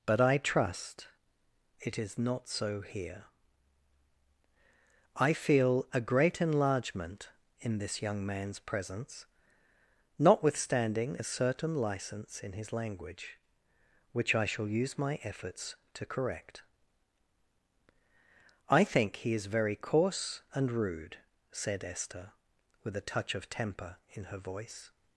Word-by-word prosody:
But 110 +1 +4
I 130 +2 +8
trust 145 - 0 0.7
it - - -5
is 100 -4 -6
not 125 +1 -2
so 105 -1 -2
here. - - -9 1.9
I 135 +5 +5
feel 130 -5 +5
a 130 - +2
great 135 +10 +4
enlargement 135 - +1 0.3
in 115 -3 -2
this 100 -3 -4
young 105 -2 -3
man's 100 0 -5
presence, 95 +8 -7 0.9
notwithstanding 135 - +5
a 115 - -7
certain 130 +8 0
license 105 -4 -4
in 100 - -9
his 105 +2 -10
language, 110 -6 -7 0.7
which 120 -1 +3
I 110 -1 +3
shall 105 +2 -2
use 120 +6 -1
my 140 +1 0
efforts 95 -3 -8 0.2
to - - -8
correct." - - -5 2.1
"I - - +9
think 100 - +2
he 115 -2 -1
is 105 -2 -3
very 105 0 +1
coarse 160 - +1
and 135 -2 +1
rude," 95 -9 -3 0.3
said - - -3
Esther, - - -7 0.5
with - - -6
a - - -6
touch - - -2
of - - -8
temper - - -6
in 105 - -11
her 100 +2 -9
voice. 95 +4 -10
115 Hz, 120 wpm, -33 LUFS, 100-130 Hz, 2.1 s, I